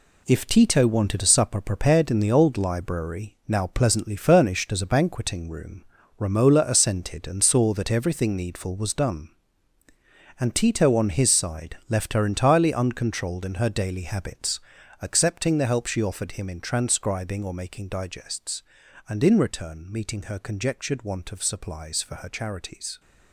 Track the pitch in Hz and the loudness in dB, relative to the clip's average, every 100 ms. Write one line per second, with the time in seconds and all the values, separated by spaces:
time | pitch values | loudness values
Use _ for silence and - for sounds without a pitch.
0 | _ _ - 123 - 226 233 151 120 110 | _ _ 0 0 4 6 6 6 4 4
1 | 104 98 98 - 107 104 - 101 139 160 | 0 0 2 4 2 -2 -4 0 4 4
2 | 156 113 104 127 165 120 95 87 87 87 | 4 2 4 4 4 2 -2 -2 -4 -6
3 | 80 85 104 _ - 107 90 - 120 110 | -4 -8 -10 _ -4 -2 -2 2 2 2
4 | 110 101 - 175 120 95 - 95 98 127 | -2 -2 6 6 6 0 -4 -6 0 2
5 | 175 - - 90 82 80 - - - _ | 2 -2 -6 -6 -8 -10 -12 -16 -20 _
6 | _ _ 101 104 131 147 - 127 117 92 | _ _ -2 6 6 6 4 2 2 0
7 | - 80 - 95 - 131 110 104 92 113 | -6 -10 -10 0 2 4 4 2 0 0
8 | 165 160 113 95 90 - 95 92 107 - | 0 0 -2 -2 -6 -6 -8 -4 -4 -2
9 | 135 80 76 _ _ _ _ _ _ _ | -2 -2 -12 _ _ _ _ _ _ _
10 | _ _ - - 120 - 226 220 151 113 | _ _ -20 -4 -2 2 0 4 4 4
11 | 107 82 131 - 90 78 82 - - 110 | 2 2 2 2 0 -10 -14 -16 -2 -2
12 | - 110 104 101 127 165 165 - 123 120 | 0 0 0 2 4 6 4 2 0 0
13 | 117 - 90 90 92 92 117 104 95 92 | -4 -2 -6 -6 -6 -2 -2 0 -4 -4
14 | 87 98 82 - - - - - - - | -6 -6 -8 -10 -8 -8 -10 -20 -20 -14
15 | 95 - 165 - 165 156 123 120 - 120 | -12 -4 -4 -2 -2 0 0 -2 -2 -4
16 | 107 - 98 - 95 87 - 120 120 - | -4 -4 -10 -8 -10 -10 -6 -4 -2 -2
17 | 107 95 92 101 98 90 92 - 95 95 | -2 -4 -6 -6 -6 -8 -10 -10 -8 -8
18 | 95 67 - - - - _ _ _ - | -8 -12 -12 -12 -10 -12 _ _ _ -20
19 | - 107 151 226 131 - 85 80 87 110 | -8 2 4 4 2 -2 -10 -12 -10 -8
20 | 107 104 - 101 - 101 120 - - 135 | -6 -8 -8 -10 -8 -4 -4 -4 -6 -6
21 | 104 92 - 95 - 101 - 78 78 78 | -6 -8 -8 -6 -6 -6 -10 -12 -8 -8
22 | - - 90 - 110 95 - - - - | -8 -12 -12 -8 -8 -8 -12 -14 -14 -14
23 | _ _ _ | _ _ _